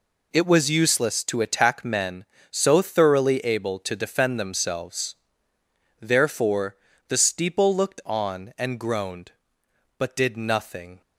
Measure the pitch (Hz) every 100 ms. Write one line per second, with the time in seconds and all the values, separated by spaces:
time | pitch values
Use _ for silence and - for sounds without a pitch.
0 | _ _ _ 156 175 170 139 156 160 -
1 | 113 - - 120 107 - 120 - 123 107
2 | 92 90 - _ _ - - 156 190 -
3 | 156 143 135 131 120 110 95 95 - 107
4 | 110 - 127 120 95 92 - 85 85 -
5 | - - _ _ _ _ _ _ _ _
6 | 110 123 151 - 110 101 98 _ _ _
7 | _ 127 - - 175 180 196 190 190 -
8 | - 110 101 92 98 - 127 120 113 110
9 | 98 90 87 _ _ _ _ _ _ _
10 | 131 - 127 113 110 110 - 90 87 92
11 | _